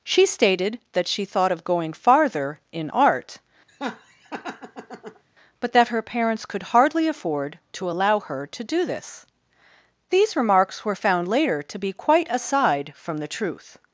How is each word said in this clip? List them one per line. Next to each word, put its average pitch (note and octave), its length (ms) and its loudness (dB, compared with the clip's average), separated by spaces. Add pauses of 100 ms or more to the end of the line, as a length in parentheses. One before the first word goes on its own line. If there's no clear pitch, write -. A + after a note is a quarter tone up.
She - 220 4
stated G3+ 540 0 (140)
that F3+ 140 -2
she - 180 -4
thought F#3 260 0
of E3 120 -4
going E3 300 -2
farther A3 640 2 (120)
in D#3 180 -6
art, G#3 520 0 (2250)
but A#3+ 100 -6
that A#3+ 160 6
her A3+ 140 -4
parents A3+ 420 -4
could F#3+ 180 -8
hardly D4+ 460 2
afford D3+ 520 -4 (120)
to F3+ 180 -6
allow G3 340 2
her C#3 260 -8
to - 160 -14
do E4 220 -4
this. - 420 -10 (840)
These G4 260 2
remarks G3+ 480 4
were G#3 120 -2
found F3+ 320 0
later G#3 340 0
to - 180 -12
be F#3+ 140 -4
quite E4 380 2
aside F#3+ 640 0
from D#3 240 -8
the D3 80 -6
truth. - 500 -8 (160)